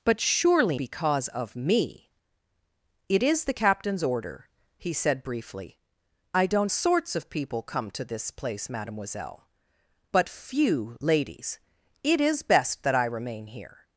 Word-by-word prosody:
"But 230 -1 +3
surely 275 - +4
because 140 +1 -1
of 120 -3 -7
me?" 175 - 0 1.0
"It 195 +3 +3
is 310 +4 +3
the 270 - -1
captain's 200 -3 +2
order," 125 -5 -3 0.3
he 175 - -5
said 145 -4 +1
briefly. 115 -8 -9 0.5
"I 185 0 +5
don't 205 0 +1
sorts 345 - +2
of - - -4
people 135 -7 -5
come 110 -2 -5
to - - -6
this 115 0 -5
place, 115 -5 -6
mademoiselle. 105 -3 -8 0.6
But 180 -1 +4
few 190 - -1
ladies. 155 -1 0 0.4
It 310 +2 +4
is 300 0 +2
best - - +4
that 135 -1 +2
I 125 -1 +4
remain 115 -2 -6
here." 110 - -16
150 Hz, 140 wpm, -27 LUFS, -, 1.0 s, I